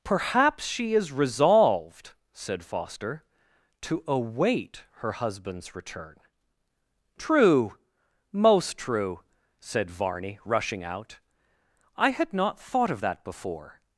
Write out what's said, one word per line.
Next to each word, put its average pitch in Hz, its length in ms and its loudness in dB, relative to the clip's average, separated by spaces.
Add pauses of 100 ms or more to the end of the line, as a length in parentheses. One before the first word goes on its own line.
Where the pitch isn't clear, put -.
"Perhaps - 600 0
she 226 280 -4
is 202 180 0
resolved," 131 1000 4 (200)
said 90 300 -8
Foster, 104 600 -8 (580)
"to - 260 -4
await 131 760 -2 (120)
her 110 160 -4
husband's 98 640 -8
return." 82 420 -14 (1000)
"True! 170 600 4 (540)
most 202 460 4
true!" 101 440 -2 (380)
said 104 300 -2
Varney, 92 560 -4
rushing 107 380 -2
out; 90 360 -10 (760)
"I 247 140 2
had 320 240 -2
not 190 260 -2
thought 240 320 -2
of 110 120 -4
that 92 240 -4
before." 82 560 -10 (160)